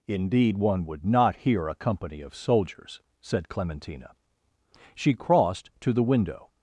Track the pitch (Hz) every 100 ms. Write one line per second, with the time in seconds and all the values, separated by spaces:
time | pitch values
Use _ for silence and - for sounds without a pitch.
0 | - 98 95 123 117 101 104 95 80 73
1 | 87 123 117 - 135 104 78 78 120 101
2 | 85 76 71 - - 117 90 - - -
3 | _ _ - 98 85 - 90 78 - 76
4 | - _ _ _ _ _ _ _ - -
5 | 151 123 - 170 90 98 - _ 131 120
6 | 117 131 87 62 - _